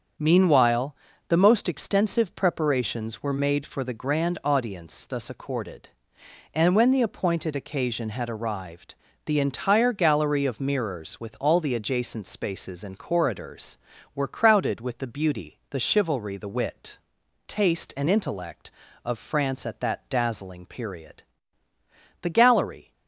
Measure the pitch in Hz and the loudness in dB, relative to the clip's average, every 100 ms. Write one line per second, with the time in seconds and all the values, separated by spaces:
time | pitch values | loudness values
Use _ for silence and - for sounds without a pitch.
0 | _ _ 151 180 185 143 120 120 139 _ | _ _ 4 6 6 6 6 2 -2 _
1 | _ _ _ 175 196 233 - 151 - 196 | _ _ _ 6 6 6 0 -6 -2 0
2 | 208 - 214 - 180 - 151 131 120 117 | 2 0 -2 0 -2 0 0 0 0 -4
3 | 110 - 143 135 143 143 139 - 123 113 | -6 -6 -4 -2 0 0 -2 -6 -6 -4
4 | 131 151 170 175 151 139 117 92 82 - | -2 0 0 -2 0 0 0 -8 -12 -18
5 | - 123 - 127 - 127 90 67 - _ | -8 -8 -8 -12 -6 -6 -6 -12 -18 _
6 | _ _ - - _ 156 170 190 247 269 | _ _ -20 -20 _ 0 2 4 4 4
7 | 226 - 175 170 165 139 - 143 127 113 | 0 0 0 0 -2 -6 -4 -2 -2 -2
8 | 110 113 120 110 113 101 90 85 - - | -6 -4 -6 -4 -4 -4 -8 -16 -20 -20
9 | _ _ - 147 139 - - 214 247 208 | _ _ -2 0 0 -2 2 4 2 2
10 | 165 151 151 147 139 113 139 139 110 87 | 2 4 2 0 0 -2 -2 -2 -2 -6
11 | 80 - 113 - 143 170 156 120 107 127 | -10 -12 -12 -2 2 2 2 -2 -2 -2
12 | 120 113 98 - 110 95 - 90 98 95 | -2 -8 -10 -6 -6 -6 -8 -10 -10 -12
13 | - 175 143 87 76 73 - - _ - | -2 0 0 -2 -10 -14 -18 -18 _ -20
14 | - - 135 - 226 214 135 101 123 - | -14 -6 -6 4 6 6 2 -2 -6 -6
15 | 127 127 156 117 76 _ _ 135 - 208 | -8 -2 -2 -2 -8 _ _ -6 0 0
16 | 170 135 104 98 101 117 107 _ - - | 2 -2 -2 -6 -4 -2 -2 _ -18 -18
17 | _ _ _ _ - - 196 165 - - | _ _ _ _ -10 0 2 0 -6 -2
18 | 143 208 147 98 85 - - _ - - | 2 2 0 -6 -8 -12 -20 _ -20 -10
19 | - 120 - 151 139 131 120 - 117 101 | -6 -6 -2 0 0 -2 -6 -2 -2 -2
20 | _ 127 120 110 95 90 90 - 110 87 | _ 0 0 -2 -10 -12 -12 -8 -8 -8
21 | 76 - _ _ _ _ _ _ _ _ | -14 -20 _ _ _ _ _ _ _ _
22 | _ _ 175 190 247 226 104 71 - _ | _ _ -2 4 6 6 0 -6 -18 _